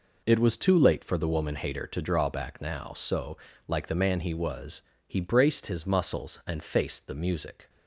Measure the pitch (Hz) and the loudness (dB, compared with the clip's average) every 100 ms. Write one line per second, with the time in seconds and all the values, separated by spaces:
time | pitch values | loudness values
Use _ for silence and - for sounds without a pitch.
0 | _ _ - 113 117 - - 185 123 78 | _ _ 2 4 4 4 4 8 6 4
1 | - 87 82 80 76 71 76 69 - - | -2 0 2 0 0 -4 -6 -6 -6 -6
2 | 80 85 71 73 67 - 76 76 - - | -2 0 0 -2 -8 -8 -8 -6 -8 -6
3 | - 85 64 78 - _ - 78 - 87 | -2 -2 -4 -12 -18 _ -4 -4 0 0
4 | 95 90 85 82 82 67 71 - _ _ | 2 0 -2 -2 -4 -4 -8 -8 _ _
5 | _ 92 90 120 147 - - 87 87 95 | _ -6 2 4 4 2 -4 -6 0 0
6 | - 71 - - - 82 - 113 71 - | 0 -4 -4 -8 -6 -8 -2 -2 0 -4
7 | - 71 90 82 - - - _ | -6 -4 -2 -2 -6 -12 -20 _